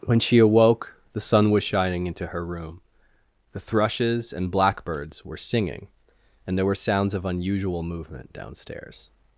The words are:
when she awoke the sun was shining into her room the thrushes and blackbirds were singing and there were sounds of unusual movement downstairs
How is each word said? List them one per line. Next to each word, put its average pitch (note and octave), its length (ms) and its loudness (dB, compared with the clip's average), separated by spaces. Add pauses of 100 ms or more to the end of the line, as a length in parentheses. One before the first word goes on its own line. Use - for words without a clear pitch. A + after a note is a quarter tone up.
when A#2 160 4
she A#2 200 4
awoke A2+ 560 6 (180)
the G#2+ 80 -6
sun G#2 300 4
was G#2 140 2
shining F#2 420 -2
into F2 220 -6
her F2 160 -6
room E2+ 360 -10 (720)
the G2 80 -10
thrushes A#2 720 0
and F2+ 180 -4
blackbirds F2 720 -2
were - 120 -12
singing - 520 -2 (580)
and F#2 100 -2
there F#2+ 80 2
were G2 100 2
sounds G2 380 0
of F#2+ 140 -4
unusual F2+ 560 -2
movement E2+ 500 -10
downstairs - 800 -16 (260)